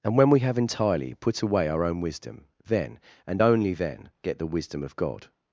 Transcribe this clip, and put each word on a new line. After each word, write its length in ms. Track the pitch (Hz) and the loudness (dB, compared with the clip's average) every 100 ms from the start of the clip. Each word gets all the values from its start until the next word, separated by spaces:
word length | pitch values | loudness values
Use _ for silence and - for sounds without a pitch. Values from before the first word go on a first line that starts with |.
And 140 | - 120 | 2 4
when 120 | 139 | 6
we 100 | 143 | 6
have 180 | 127 120 | 4 0
entirely 560 | 120 - 107 85 65 | -2 0 0 0 -4
put 280 | - 120 - | -4 -4 -2
away 260 | 107 101 78 | 0 0 0
our 160 | 80 | 0
own 180 | 85 85 | -2 -2
wisdom, 440 | 85 73 58 - 71 _ | -6 -6 -14 -18 _ _
then, 340 | - 107 65 57 - _ - | -4 -4 -4 -12 -20 _ -8
and 160 | 95 | 2
only 320 | 113 117 101 | 4 4 0
then, 360 | 87 82 62 - _ | -2 -6 -6 -20 _
get 160 | 92 - | -8 -6
the 80 | 82 | -4
wisdom 360 | 82 - 73 | -4 -6 -10
of 120 | 71 | -10
God. 320 | - 78 53 - _ _ | -6 -6 -6 -16 _ _